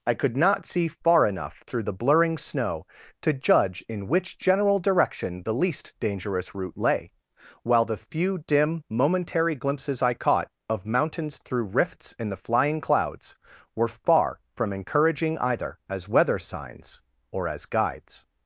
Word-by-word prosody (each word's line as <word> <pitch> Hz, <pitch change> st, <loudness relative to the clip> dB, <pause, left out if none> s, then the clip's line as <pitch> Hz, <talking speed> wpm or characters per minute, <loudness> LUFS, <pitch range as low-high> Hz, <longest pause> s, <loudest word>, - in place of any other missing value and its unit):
I 120 Hz, -, +1 dB
could 130 Hz, -2 st, -1 dB
not 175 Hz, +8 st, +3 dB
see 175 Hz, -2 st, 0 dB
far 165 Hz, +1 st, +4 dB
enough 95 Hz, -3 st, -6 dB
through 120 Hz, -2 st, -3 dB
the 105 Hz, -, -3 dB
blurring 155 Hz, -, +3 dB
snow 110 Hz, -, -3 dB, 0.3 s
to 155 Hz, -, +2 dB
judge 95 Hz, -8 st, +2 dB
in 105 Hz, -3 st, -6 dB
which 180 Hz, +5 st, 0 dB
general 200 Hz, +1 st, +4 dB
direction 170 Hz, -, +1 dB
the 110 Hz, -, -1 dB
least 165 Hz, +5 st, -1 dB
dangerous 100 Hz, -3 st, -3 dB
route 95 Hz, -3 st, -5 dB
lay, -, -, 0 dB, 0.5 s
while 115 Hz, -1 st, +4 dB
the 110 Hz, -2 st, -4 dB
few 185 Hz, +4 st, -2 dB
dim, 150 Hz, +1 st, +1 dB
momentary 165 Hz, +6 st, +1 dB
glimpses 140 Hz, -1 st, -3 dB
I 125 Hz, -1 st, +3 dB
caught -, -, +1 dB, 0.2 s
of 110 Hz, -2 st, -3 dB
mountains 150 Hz, +6 st, -1 dB
through 120 Hz, -2 st, -3 dB
rifts 95 Hz, -, -1 dB
in 115 Hz, -2 st, -5 dB
the 95 Hz, -2 st, -6 dB
flying 145 Hz, +6 st, +1 dB
clouds -, -, -1 dB, 0.4 s
were 115 Hz, +1 st, +2 dB
far 115 Hz, 0 st, +2 dB, 0.2 s
from 110 Hz, -4 st, -1 dB
encouraging 155 Hz, -, +1 dB
either 125 Hz, -4 st, -2 dB
as 95 Hz, 0 st, -6 dB
weather -, -, +4 dB
signs -, -, -10 dB, 0.3 s
or -, -, -3 dB
as -, -, -6 dB
guides. -, -, -3 dB
130 Hz, 155 wpm, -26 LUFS, 110-160 Hz, 0.5 s, far